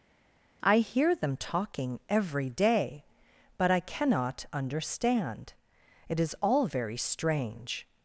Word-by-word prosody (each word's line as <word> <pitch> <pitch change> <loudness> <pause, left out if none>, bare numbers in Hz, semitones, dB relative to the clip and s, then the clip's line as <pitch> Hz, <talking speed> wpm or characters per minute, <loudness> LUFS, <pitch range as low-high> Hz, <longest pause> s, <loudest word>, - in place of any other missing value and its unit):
I 205 +3 +7
hear 270 - +3
them 140 - -2
talking 140 - -4
every 165 -11 0
day, 195 - +2 0.5
but 180 -1 +3
I 185 -1 +5
cannot 180 - -1
understand; 155 - -2 0.6
it 165 - -3
is 165 -2 +1
all 255 +7 +4
very 120 - -3
strange." 120 -4 -2
165 Hz, 110 wpm, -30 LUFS, 130-215 Hz, 0.6 s, I